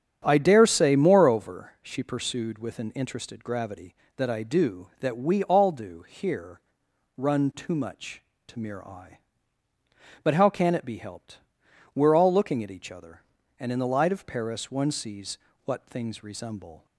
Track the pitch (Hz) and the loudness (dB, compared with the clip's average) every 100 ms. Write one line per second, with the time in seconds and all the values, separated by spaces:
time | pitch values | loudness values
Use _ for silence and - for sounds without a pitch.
0 | _ _ - 147 143 208 226 - 151 139 | _ _ 2 4 6 6 6 4 4 6
1 | 156 196 147 110 92 92 - _ - - | 8 8 6 4 -4 -16 -18 _ -12 -10
2 | 123 123 - 123 113 107 113 - 110 135 | -8 -8 -6 -6 -6 -8 -10 -8 -8 -6
3 | 127 117 - 101 - 120 110 101 90 _ | -6 -6 -12 -14 -6 -6 -6 -10 -16 _
4 | _ - 127 110 113 160 143 90 92 _ | _ -6 -4 -4 0 2 2 -2 -18 _
5 | 131 120 139 202 190 190 196 139 101 82 | -6 -4 -2 -2 2 4 4 0 -12 -14
6 | - - 190 120 87 87 _ _ _ _ | -20 -8 -4 -4 -8 -20 _ _ _ _
7 | _ - 139 143 139 - - 160 110 - | _ -4 -2 0 0 -4 -6 -4 -4 -10
8 | - - _ _ - 120 110 101 - 92 | -18 -18 _ _ -16 -12 -10 -12 -14 -18
9 | 90 - _ _ _ _ _ _ _ _ | -20 -20 _ _ _ _ _ _ _ _
10 | - - 160 147 202 - 175 170 127 107 | -20 -2 0 4 4 4 0 0 -4 -10
11 | 104 90 _ - _ _ _ _ _ - | -12 -16 _ -20 _ _ _ _ _ 2
12 | 147 156 185 180 208 131 101 92 - 90 | 4 6 6 4 0 -4 -6 -12 -16 -16
13 | 85 85 _ _ _ _ 123 123 127 131 | -18 -20 _ _ _ _ -6 -2 0 2
14 | 165 190 - 123 113 117 - 135 147 147 | 2 0 -6 -8 -6 -8 -8 -4 -2 -4
15 | 113 101 95 - _ _ - 123 _ 127 | -10 -12 -14 -14 _ _ -8 -8 _ -8
16 | 117 104 107 101 113 104 87 78 _ | -8 -10 -14 -12 -12 -12 -14 -20 _